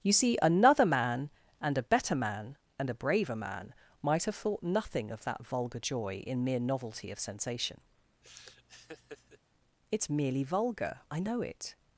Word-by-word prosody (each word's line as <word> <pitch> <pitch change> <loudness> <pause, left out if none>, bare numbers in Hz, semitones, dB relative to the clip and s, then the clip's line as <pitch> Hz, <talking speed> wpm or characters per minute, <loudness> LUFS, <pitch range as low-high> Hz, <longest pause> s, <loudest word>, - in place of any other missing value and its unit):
You 200 0 +4
see, 235 +3 +7
another 245 - +8
man 125 - +1 0.3
and 145 -2 0
a 130 - +1
better 230 - +3
man 105 +1 -4 0.2
and 135 -1 -2
a 120 -1 -5
braver 200 - +1
man 100 -1 -8 0.3
might 155 +5 +2
have 215 -2 -2
thought 210 -3 -3
nothing 175 - -2
of 110 -1 -10
that 120 - -5
vulgar 120 0 -4
joy 105 -8 -4
in 125 0 -2
mere 130 -1 0
novelty 120 -5 -4
of 100 - -11
sensation. 120 +4 -4 2.1
It's 215 -5 0
merely 135 -2 0
vulgar, 210 - -2
I 155 +3 -4
know 225 +6 -2
it. - - -8
135 Hz, 155 wpm, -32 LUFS, 120-195 Hz, 2.1 s, another